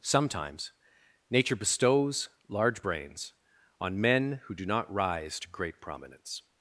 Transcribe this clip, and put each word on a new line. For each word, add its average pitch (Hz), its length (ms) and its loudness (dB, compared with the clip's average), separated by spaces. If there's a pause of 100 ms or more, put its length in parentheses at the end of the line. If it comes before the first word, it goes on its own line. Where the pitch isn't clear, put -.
Sometimes 87 680 0 (580)
Nature 127 260 4
bestows 139 720 2 (180)
large 110 360 0
brains 76 520 -6 (480)
on 92 180 -2
men 131 460 4
who 101 100 -8
do 92 100 -8
not 104 280 -2
rise 87 480 -2
to - 80 -14
great 87 320 -8
prominence. 65 600 -14 (180)